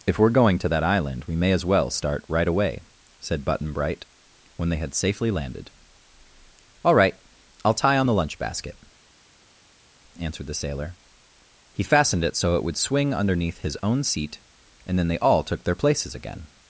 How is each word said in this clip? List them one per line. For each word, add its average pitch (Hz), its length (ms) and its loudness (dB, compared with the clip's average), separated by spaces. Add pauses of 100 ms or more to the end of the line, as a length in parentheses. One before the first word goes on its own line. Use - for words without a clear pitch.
"If 92 100 0
we're 110 120 6
going 117 300 4
to 87 100 0
that 80 140 2
island 80 440 -2
we 82 80 -4
may 87 160 2
as 87 140 2
well 87 260 2
start - 360 -4
right 82 200 2
away," 87 340 0 (380)
said 73 260 -6
Button 76 260 -2
Bright, 76 360 -4 (480)
when 85 140 -2
they 82 80 0
had 76 180 -6
safely 101 340 -2
landed. 73 400 -6 (1120)
"All 165 120 4
right; 98 180 6 (500)
I'll 110 120 4
tie 139 240 2
on 131 100 0
the 120 80 2
lunch 82 240 -2
basket," - 400 -8 (1400)
answered 82 280 -8
the 73 80 -8
sailor. 73 420 -6 (760)
He 104 100 -4
fastened 139 400 2
it - 140 0
so 87 180 2
it - 80 2
would 82 140 -4
swing 143 360 0
underneath 87 460 0
his 73 240 -4
own 123 220 0
seat - 360 -6 (460)
and 92 100 -2
then 87 120 2
they 85 100 0
all 110 240 4
took - 220 -6
their 90 100 0
places - 400 0
again. 90 320 -12 (240)